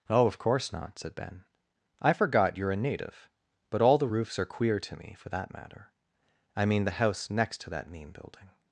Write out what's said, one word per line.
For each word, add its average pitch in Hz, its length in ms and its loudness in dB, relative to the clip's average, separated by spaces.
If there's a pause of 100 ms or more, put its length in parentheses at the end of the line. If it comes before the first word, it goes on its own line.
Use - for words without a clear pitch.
"Oh, 120 180 6
of 98 100 0
course 120 360 -2
not," - 260 -10
said - 160 -10
Ben. 92 280 -12 (580)
"I 147 120 4
forgot 110 440 2
you're 95 140 0
a 98 40 0
native, - 540 -6 (400)
but 107 120 0
all 127 160 8
the 147 100 0
roofs 110 340 -2
are 92 60 0
queer 110 340 0
to - 160 -10
me, - 220 -16
for - 120 -16
that 95 220 -6
matter. - 400 -16 (640)
I 104 100 2
mean 104 180 2
the 98 80 0
house 104 380 0
next 110 320 -2
to - 80 -14
that 82 200 -8
mean 78 220 -16
building." - 380 -20 (220)